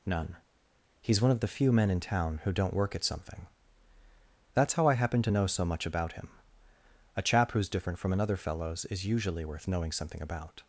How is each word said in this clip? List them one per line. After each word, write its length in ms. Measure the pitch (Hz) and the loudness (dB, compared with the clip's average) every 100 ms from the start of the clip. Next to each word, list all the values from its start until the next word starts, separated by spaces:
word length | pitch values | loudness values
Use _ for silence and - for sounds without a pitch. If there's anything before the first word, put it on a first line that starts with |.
"None. 320 | - 85 78 - _ _ _ _ _ _ | -2 -2 -4 -10 _ _ _ _ _ _
He's 200 | - 101 | 0 2
one 100 | 123 | 4
of 80 | 120 | 2
the 80 | - | 0
few 240 | - 135 | 2 4
men 180 | 117 107 | 4 4
in 100 | 90 | 0
town 420 | - 95 82 80 | 0 -2 -2 -2
who 80 | 101 | -2
don't 220 | 90 95 | 0 0
work 220 | 92 101 | 0 -2
at 80 | 90 | -2
something. 440 | - - - - 85 _ _ _ _ - - - _ _ _ | -4 -6 -10 -16 -18 _ _ _ _ -20 -20 -20 _ _ _
That's 200 | - 139 | 0 2
how 140 | - 156 | 4 4
I 60 | |
happen 280 | 123 123 123 | 4 2 2
to 80 | 113 | 2
know 180 | 101 95 | 2 2
so 180 | - | 0
much 220 | 87 82 82 | -2 -2 -2
about 260 | 85 82 | -2 -4
him. 160 | - - - _ - - _ _ - _ - | -8 -16 -20 _ -20 -20 _ _ -20 _ -4
A 60 | |
chap 300 | - 117 120 | 2 4 4
who's 160 | 113 98 | 2 0
different 300 | 95 92 87 | -2 -4 -4
from 140 | 95 | 0
another 240 | 92 104 95 | 0 0 -2
fellows 480 | - 80 82 85 - | -2 -4 -4 -6 -6
is 200 | 98 95 | -6 -2
usually 380 | 117 98 82 | 0 0 -4
worth 260 | 78 76 - | -6 -6 -2
knowing 240 | 92 82 | -2 -2
something 320 | - 78 80 | -4 -8 -8
about." 400 | 80 82 78 - | -8 -8 -10 -18